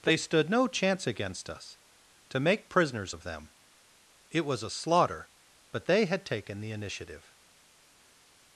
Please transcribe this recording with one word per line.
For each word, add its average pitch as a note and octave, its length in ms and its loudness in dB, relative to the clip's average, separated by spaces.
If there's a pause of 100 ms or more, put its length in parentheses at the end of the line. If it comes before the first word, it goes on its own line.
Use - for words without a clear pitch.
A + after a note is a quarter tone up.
They D#3+ 140 4
stood D#3 320 2
no B3 180 4
chance F#3+ 380 0
against G2 420 -4
us; - 300 -14 (520)
to C3 100 -2
make F3+ 320 2
prisoners A#2+ 460 2
of E2 100 -14
them; D#2 300 -10 (760)
it D#3+ 140 -2
was C3 180 -2
a G#2 80 -6
slaughter, C#3 640 2 (380)
but - 160 -6
they G3 200 4
had F#3 200 -4
taken G#2 360 -6
the A2 100 -8
initiative. F#2+ 640 -10 (1200)